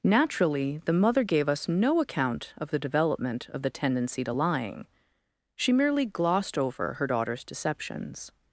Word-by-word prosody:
Naturally, 160 - +3
the 165 - +2
mother 225 +9 +4
gave 155 - +2
us 145 0 0
no 245 - +3
account 135 - -2
of 155 +1 -8
the 150 - 0
development 140 -4 -1
of - - -7
the 135 - 0
tendency 130 -2 -2
to 120 - -4
lying; 135 - -2 0.7
she 250 - +2
merely 285 +1 +4
glossed 180 - 0
over 130 -1 -2
her 140 - -1
daughter's 120 -2 -2
deceptions. - - -6
150 Hz, 155 wpm, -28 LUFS, 130-195 Hz, 0.7 s, mother